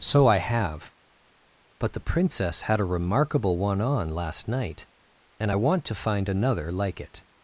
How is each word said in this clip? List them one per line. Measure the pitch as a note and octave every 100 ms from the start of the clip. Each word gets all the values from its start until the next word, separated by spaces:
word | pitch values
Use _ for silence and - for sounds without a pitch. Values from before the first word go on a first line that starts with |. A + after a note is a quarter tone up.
"So | - C#3+
I | C3 G2
have. | F#2+ A#2 F#2 D#2 - _ _ _ _ _ _ _ _ _
But | A2+
the | -
Princess | - D#3+ F#3 - F2+ -
had | - G#2+
a | F#2
remarkable | F2 F2 A2 D3 A#2+ G2+ F2
one | G2+ G2
on | A#2 C#3 D#2+
last | D#2+ E2 - -
night, | B2+ G2 - - _ _ _ _ _
and | G#2+
I | G2+
want | B2 F3+
to | - G#2+
find | A2+ G2+ G2
another | F#2+ B2 G2 D#2
like | F#2 G2 -
it. | D2 - _ _